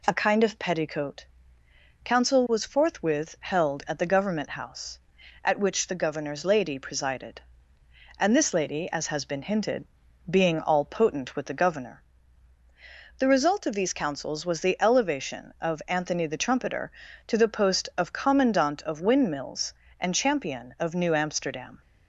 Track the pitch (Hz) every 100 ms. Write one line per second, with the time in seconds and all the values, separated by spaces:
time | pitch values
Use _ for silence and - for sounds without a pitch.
0 | - 180 214 214 226 - - 160 156 156
1 | 139 - - _ - _ _ _ - _
2 | - 247 247 269 240 220 - 277 330 -
3 | 165 147 151 - - 185 151 143 - 156
4 | 175 190 202 160 139 - 120 - - -
5 | _ _ - - - 196 196 - - 180
6 | 165 151 147 147 170 214 170 135 - 139
7 | 139 127 113 - - - _ _ _ -
8 | - - 202 262 311 170 143 147 185 165
9 | 147 151 - 143 139 214 190 135 - _
10 | _ _ - 190 180 160 - 151 147 -
11 | 226 285 247 - 139 139 180 156 120 -
12 | _ _ _ _ _ _ _ _ - -
13 | - - 262 269 302 403 302 208 185 -
14 | 151 143 143 151 170 160 185 185 208 254
15 | 185 139 - 101 - - 165 156 - 180
16 | 180 175 160 151 - 254 - 120 - -
17 | - - - 220 220 - 196 185 - -
18 | 175 - 277 277 254 190 147 147 156 151
19 | 185 269 233 139 - - - _ - _
20 | 180 175 269 294 170 127 123 - 165 175
21 | 175 151 151 - 147 131 120 - _ _